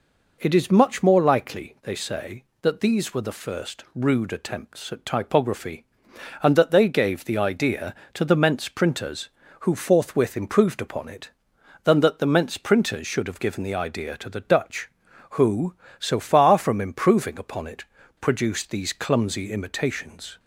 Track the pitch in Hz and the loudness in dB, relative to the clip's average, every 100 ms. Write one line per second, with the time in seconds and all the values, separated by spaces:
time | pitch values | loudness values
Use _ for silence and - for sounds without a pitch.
0 | _ _ _ _ 160 175 - 196 269 - | _ _ _ _ 2 2 4 4 4 4
1 | 185 185 151 135 - 98 - _ - 95 | 4 6 6 2 0 -12 -14 _ -10 -8
2 | - 82 90 120 _ _ 165 156 214 220 | -6 -8 -8 -14 _ _ -4 0 0 0
3 | - 131 107 - - 87 - - - 123 | -2 -4 -6 -8 -8 -8 -8 -14 -14 -2
4 | 135 127 107 90 - 104 107 - - - | 2 2 0 -6 -8 -10 -10 -18 -14 -12
5 | - 120 101 151 120 104 90 80 _ _ | -4 -4 2 2 2 -4 -8 -12 _ _
6 | _ - - - 147 147 160 175 214 147 | _ -20 -18 0 4 4 6 4 4 2
7 | 104 92 - 107 101 92 143 95 87 - | 0 -2 -4 -2 -2 0 -2 -2 -8 -12
8 | - - 156 165 156 139 - - 175 127 | -18 -6 2 4 4 0 -8 0 0 0
9 | 73 78 - _ _ _ - 139 - 175 | -8 -10 -16 _ _ _ -4 -2 2 2
10 | - 143 123 - 98 - 208 - 98 - | 4 -2 -2 -2 -2 0 0 -4 -10 -10
11 | - 98 - _ _ _ _ _ - 160 | -12 -16 -20 _ _ _ _ _ 2 4
12 | 156 - 143 160 156 - - 226 190 80 | 4 2 0 2 0 -8 0 2 2 -6
13 | 80 - 98 92 107 95 95 95 85 82 | -6 -6 -6 -4 -6 -4 -6 -4 -6 -8
14 | 76 76 113 104 - 160 - - - _ | -10 -10 -10 -12 2 2 2 -14 -14 _
15 | _ - - - 120 101 180 _ - - | _ -20 -10 2 2 2 -4 _ -20 -12
16 | - 113 - 151 143 196 - 107 95 - | -4 -4 2 4 6 4 2 -4 -6 0
17 | - 220 107 80 - - 80 - - _ | 2 2 0 -12 -10 -10 -10 -14 -20 _
18 | _ _ - 123 117 98 - 104 92 - | _ _ -4 -2 -2 -4 -6 -6 -6 -8
19 | - 131 104 98 98 104 90 - 139 - | 0 0 0 -4 -6 -8 -8 -6 -6 -6
20 | - 101 - - | -14 -18 -20 -18